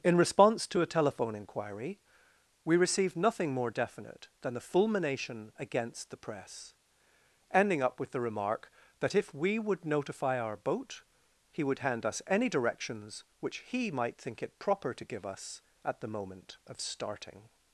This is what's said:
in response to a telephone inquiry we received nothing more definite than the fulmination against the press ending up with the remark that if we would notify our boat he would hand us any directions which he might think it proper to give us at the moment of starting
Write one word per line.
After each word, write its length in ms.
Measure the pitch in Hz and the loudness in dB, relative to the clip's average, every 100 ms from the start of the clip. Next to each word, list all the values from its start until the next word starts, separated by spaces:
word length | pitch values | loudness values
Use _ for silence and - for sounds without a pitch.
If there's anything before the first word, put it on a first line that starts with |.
in 140 | 180 175 | 6 6
response 480 | 165 - 208 220 - | 6 8 8 8 -2
to 140 | 175 | 0
a 60 | 160 | 2
telephone 480 | 165 143 - 117 | 4 2 2 -4
inquiry 640 | 107 101 117 104 101 139 202 _ _ _ _ _ _ | -4 -8 -8 -8 -8 -10 -10 _ _ _ _ _ _
we 100 | - | 4
received 400 | 170 175 - 190 | 6 6 4 0
nothing 380 | 165 208 - 165 | 2 2 2 -2
more 160 | 131 120 | 0 -2
definite 600 | 117 117 - 104 - - _ | -2 -4 -4 -16 -16 -20 _
than 140 | 131 | -6
the 40 | 120 | -6
fulmination 920 | - 175 220 208 156 135 - 117 107 - | 0 2 4 2 -2 -4 -6 -10 -12 -12
against 500 | 143 127 117 104 - | -4 -2 -2 -8 -14
the 80 | - | -12
press 560 | - 104 - - - _ _ _ _ _ _ _ _ | -12 -12 -14 -18 -18 _ _ _ _ _ _ _ _
ending 320 | 185 202 160 | 4 6 4
up 160 | 127 - | 2 0
with 120 | 131 | -6
the 80 | 135 | -2
remark 520 | 120 107 101 113 - _ - _ | -2 -2 -2 -2 -6 _ -20 _
that 140 | 135 | 2
if 200 | 175 - | 2 0
we 260 | 139 180 220 | -4 -2 -2
would 260 | 214 180 | -2 -4
notify 540 | 156 147 139 - 139 127 | 0 -2 -2 -4 -2 0
our 180 | 113 104 | -2 -2
boat 440 | - 202 - - _ _ _ _ _ | -2 -2 -4 -16 _ _ _ _ _
he 120 | - | -4
would 160 | 139 131 | -2 0
hand 260 | 139 117 | 0 0
us 160 | 110 - - | -2 -4 0
any 200 | 196 247 | 0 2
directions 760 | 156 117 - - 113 107 - - _ | 2 0 0 -8 -10 -12 -16 -20 _
which 220 | 151 - | -8 -6
he 240 | - 254 233 | -6 -4 -2
might 280 | 139 120 - | -2 -2 -4
think 260 | 135 110 | -10 -8
it 160 | 123 _ | -10 _
proper 340 | - 202 135 | -2 0 -2
to 100 | - | -6
give 220 | - 113 | -10 -8
us 360 | 98 95 - - _ _ | -8 -10 -12 -14 _ _
at 160 | - 127 | -6 -6
the 80 | 117 | -8
moment 500 | 107 95 92 - - - | -8 -8 -12 -18 -20 -18
of 120 | 120 | -10
starting 680 | - - 104 104 - 92 110 _ _ | -10 -6 -6 -6 -12 -18 -20 _ _